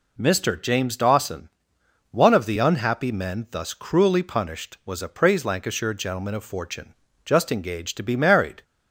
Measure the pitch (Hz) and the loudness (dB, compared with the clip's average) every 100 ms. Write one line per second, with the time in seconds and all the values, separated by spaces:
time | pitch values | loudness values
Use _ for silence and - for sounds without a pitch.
0 | _ - 120 - - 87 - 123 127 107 | _ -2 0 2 0 -4 -2 0 -2 0
1 | 120 139 - 76 78 _ _ _ _ _ | 4 4 2 -10 -14 _ _ _ _ _
2 | _ 104 190 226 113 107 131 165 113 117 | _ 4 6 6 2 0 2 2 -2 -2
3 | 127 104 92 98 117 87 - - - 160 | -4 -4 -4 -6 -8 -8 -10 -12 0 2
4 | 196 180 180 117 90 82 - - - 92 | 4 2 0 -4 -4 -10 -14 -14 -10 -8
5 | 92 - 170 196 117 92 117 - 113 101 | -10 2 2 4 -2 -4 -4 -4 -4 -4
6 | 98 92 101 104 - 95 85 - 82 _ | -6 -4 -6 -6 -6 -8 -8 -12 -14 _
7 | _ _ - 151 - 110 87 87 85 - | _ _ 0 0 2 -6 -6 -8 -8 -8
8 | 107 123 156 190 80 - _ _ _ | -4 0 4 4 2 -8 _ _ _